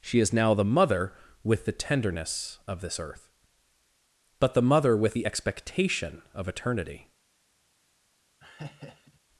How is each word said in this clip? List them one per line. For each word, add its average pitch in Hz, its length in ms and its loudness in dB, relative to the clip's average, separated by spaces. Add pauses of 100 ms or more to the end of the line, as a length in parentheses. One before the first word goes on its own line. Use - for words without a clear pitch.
She - 180 0
is 107 140 2
now 113 200 4
the 101 120 4
mother 110 480 2 (300)
with 110 220 0
the 107 60 0
tenderness 98 960 -4
of 90 140 -8
this 87 180 -8
earth - 320 -14 (1080)
but 131 140 2
the 123 60 6
mother 131 360 4
with 107 180 2
the 117 140 -4
expectation - 1000 -4 (120)
of 95 120 -8
eternity. 95 640 -6 (2250)